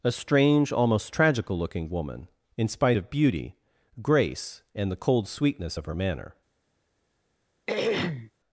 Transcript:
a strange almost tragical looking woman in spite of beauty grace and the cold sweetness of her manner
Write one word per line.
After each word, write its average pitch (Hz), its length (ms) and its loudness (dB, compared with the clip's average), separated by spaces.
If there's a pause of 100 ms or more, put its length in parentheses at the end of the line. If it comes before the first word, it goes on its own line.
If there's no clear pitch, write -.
a 123 80 2
strange 143 600 2
almost 117 420 2
tragical 123 460 2
looking 85 280 -4
woman 78 400 -6 (300)
in 113 100 0
spite 123 300 2
of 95 140 -2
beauty 113 480 0 (440)
grace 120 640 0 (100)
and 101 160 -2
the 92 120 -6
cold 120 260 2
sweetness 95 500 -4
of 80 120 -8
her 80 80 -6
manner 85 420 -4 (2250)